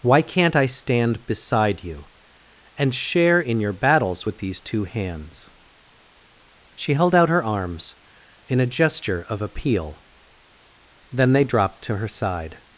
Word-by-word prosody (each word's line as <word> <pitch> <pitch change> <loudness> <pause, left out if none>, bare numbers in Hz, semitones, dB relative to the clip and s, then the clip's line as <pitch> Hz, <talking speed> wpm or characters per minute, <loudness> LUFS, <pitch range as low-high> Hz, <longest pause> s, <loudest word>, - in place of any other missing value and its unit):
Why 130 +4 +6
can't 170 0 +2
I 140 -2 +5
stand 120 -3 -1
beside 110 -2 0
you 75 -5 -13 0.7
and 135 -3 +1
share 170 +6 +4
in 115 -9 -1
your 105 -1 -2
battles 115 - +2
with 110 - -6
these 95 -2 -5
two 105 +1 -4
hands?" 90 -6 -9 1.3
She 145 - -1
held 175 +5 +2
out 170 -2 +6
her 175 +1 +2
arms, 90 -6 -4 0.5
in 130 0 +1
a - - +3
gesture 125 - 0
of 110 -2 -6
appeal. 80 -7 -4 1.1
Then 130 0 +3
they 140 +1 +6
dropped 100 -7 -1
to 110 - -3
her 110 +3 -5
side. 90 -6 -4
115 Hz, 145 wpm, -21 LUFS, 95-140 Hz, 1.3 s, Why